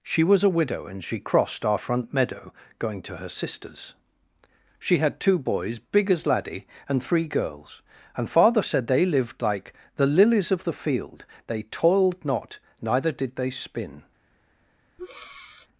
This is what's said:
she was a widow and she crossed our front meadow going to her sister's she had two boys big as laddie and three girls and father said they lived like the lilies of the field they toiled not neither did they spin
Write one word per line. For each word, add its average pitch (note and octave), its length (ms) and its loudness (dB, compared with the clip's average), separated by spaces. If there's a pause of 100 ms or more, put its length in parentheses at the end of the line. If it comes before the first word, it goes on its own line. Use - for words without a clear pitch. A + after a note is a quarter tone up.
she - 200 0
was F3+ 200 4
a G3+ 60 6
widow C3+ 380 0
and G2 160 -8
she A2 160 -6
crossed - 440 0
our G#2+ 140 2
front B2 380 -4
meadow G#2 400 -2 (240)
going G#2 260 -4
to F2+ 140 -10
her F2+ 100 -10
sister's - 680 -10 (840)
she F3 200 2
had C#3+ 220 0
two F#3+ 180 4
boys A2 400 -2
big G3+ 320 0
as E3 160 0
laddie G2 400 -2 (220)
and C3+ 160 0
three E3 220 0
girls E2 560 -6 (340)
and A#2 140 -4
father G#3+ 320 6
said B2+ 260 0
they C3+ 160 4
lived C#3 380 0
like G#2 320 -2 (220)
the C#3 100 2
lilies G3 460 4
of F3 120 -2
the E3 80 -2
field F#2+ 540 -4 (220)
they A2 160 -4
toiled F#3 600 2
not C3 360 -2 (200)
neither C3 320 0
did B2+ 240 -6
they C3 140 -2
spin E2 560 -10 (1700)